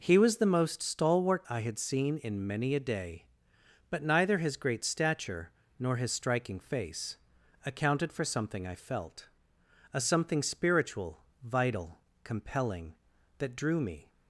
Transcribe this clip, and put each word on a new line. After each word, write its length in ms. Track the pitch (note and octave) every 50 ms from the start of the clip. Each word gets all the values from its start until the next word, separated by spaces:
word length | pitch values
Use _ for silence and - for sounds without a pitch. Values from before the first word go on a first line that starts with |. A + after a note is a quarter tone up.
| -
He 140 | - F3
was 200 | G3 A3 A#3+ G#3+
the 100 | - A3
most 340 | G3+ F3+ E3+ E3 D#3+ - -
stalwart 640 | - - - - D#3+ D#3 E3+ F3+ F3+ F#3 F#3+ E3+ - -
I 100 | A#2+ A#2
had 160 | A2 A#2+ G#2+
seen 400 | - - - C#3 C3 C3+ C#3+ D#3
in 320 | D3+ - A2+ G#2 G2+ G2
many 260 | G2 G2+ G#2+ A#2+ C3 C#3
a 60 | C#3+
day, 460 | C3 B2+ A2+ G2 F2+ E2+ E2 - _ _ _ _ _ _ _ _ _ _ _ _ _ _
but 120 | - D#3
neither 360 | C#3+ D#3 D3+ E3 F#3 F#3+ G#3
his 180 | F3 E3 D3+ C3+
great 300 | - - C3 A#2 G#2+ -
stature 640 | - - - D#3+ D#3+ D#3 - - - F#2 E2 E2+ - _ _ _ _ _
nor 200 | _ B2+ B2+ B2+
his 160 | A#2+ B2+ A2 -
striking 460 | - - C3 A#2+ A#2+ - - G2 F#2
face 580 | - - D3 B2+ G2 D#2 D2+ - - - - _ _ _ _ _ _ _ _ _ -
accounted 440 | C#3+ B2+ - D#3 D3 C#3+ C#3 E3+ D3+
for 140 | - - D#3+
something 420 | - - B2 G#2+ G#2 - G2 F#2
I 80 | F#2 F2+
felt 540 | - - - C3+ A2 E2+ - _ - - - _ _ _ _ _ _ _ _ _ _ - _
a 80 | - C3+
something 420 | - - F3 E3 E3 - D#3+ D3
spiritual, 800 | C3+ - - _ - F3 F3 E3 C#3+ - - A2 F#2 E2 D#2 - _ _ _ _ C3
vital, 540 | A#2 A#2 B2+ B2+ B2+ A2 F#2+ E2+ E2 E2 _ _ _ _ _ _
compelling, 720 | - A#2 G#2 - - - C#3 C3 A#2 F#2+ E2+ E2 D#2 - _ _ _ _ _ _ _ _
that 160 | _ C#3+ C3 B2
drew 280 | B2 C#3+ D#3 E3+ E3
me. 260 | C3+ F#2+ D#2+ D2 - _ _ _ _